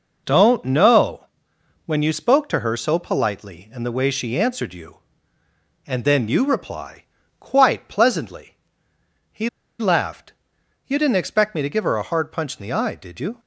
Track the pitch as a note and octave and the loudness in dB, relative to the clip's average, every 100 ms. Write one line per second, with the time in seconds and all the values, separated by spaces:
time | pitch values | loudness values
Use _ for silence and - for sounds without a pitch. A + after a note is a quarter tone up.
0 | _ _ - D3 A3 B3 C3 C3+ G#3 A3+ | _ _ 0 4 4 4 0 4 6 6
1 | G#2 - _ _ _ _ _ _ - D3+ | 2 -4 _ _ _ _ _ _ -4 0
2 | D3+ D#3 - C#4+ D4 D3 A2 A#2 - E3+ | 0 0 2 2 2 -2 -2 -2 -2 -2
3 | - D#3 A2+ G2+ G2+ F2 G#2 C3 A#2+ A#2+ | 0 0 0 -2 -12 -18 -14 -8 -4 0
4 | C#3 C3+ A#2 C3 A#3+ A3+ G#2 F2+ D#2+ - | -2 -2 -4 -2 -2 -2 -8 -8 -16 -20
5 | _ _ _ _ _ _ _ _ - B2+ | _ _ _ _ _ _ _ _ -6 -2
6 | A#2 C#3+ A2 C#3+ C#4 C4 - D#2+ C#2+ - | 2 2 2 0 0 -2 -4 -12 -12 -16
7 | _ _ _ _ - C4+ A#3+ A2+ _ - | _ _ _ _ -2 4 4 2 _ 2
8 | B3 F#3 A2 E2+ - _ _ _ _ _ | 2 2 -8 -14 -20 _ _ _ _ _
9 | _ _ _ _ A3+ _ _ - G#3 E3 | _ _ _ _ -8 _ _ -4 0 0
10 | F2+ - - _ _ _ _ _ _ C#4+ | -2 -10 -20 _ _ _ _ _ _ -2
11 | D4 G3+ - - G#3 E3 C#3+ G#3+ F3+ A2 | 2 0 0 -2 0 -2 -2 -2 -2 -2
12 | G#2 E3 C#3+ - D3+ - G2+ D#3 A#3 F2 | -2 -4 -4 -6 -8 -8 -6 -4 -4 -8
13 | F2+ E2+ D#3 A#3+ | -14 -8 -8 -8